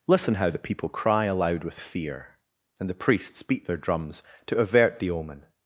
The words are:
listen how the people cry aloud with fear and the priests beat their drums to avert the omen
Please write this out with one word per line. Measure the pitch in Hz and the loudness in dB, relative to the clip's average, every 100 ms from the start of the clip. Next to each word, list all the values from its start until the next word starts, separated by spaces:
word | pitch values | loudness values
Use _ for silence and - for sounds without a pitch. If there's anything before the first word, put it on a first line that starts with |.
| - | 4
listen | 180 - | 4 4
how | 101 92 | 2 0
the | 78 | -2
people | - 101 82 | -6 -6 -6
cry | - 110 107 | -2 2 2
aloud | 104 92 85 85 | 2 2 0 0
with | 82 - | -4 -10
fear | - 90 76 65 - _ _ _ _ _ | -10 -6 -6 -8 -14 _ _ _ _ _
and | 95 | -8
the | |
priests | 90 - 104 - - | 0 2 2 0 -4
beat | - 87 | -2 -4
their | - 82 | -2 -4
drums | - 82 76 - - - - | 0 -2 -2 -8 -12 -20 -4
to | 113 | 0
avert | 104 120 117 - | 4 4 4 2
the | 92 | -4
omen | 82 78 71 - _ | -2 -6 -12 -20 _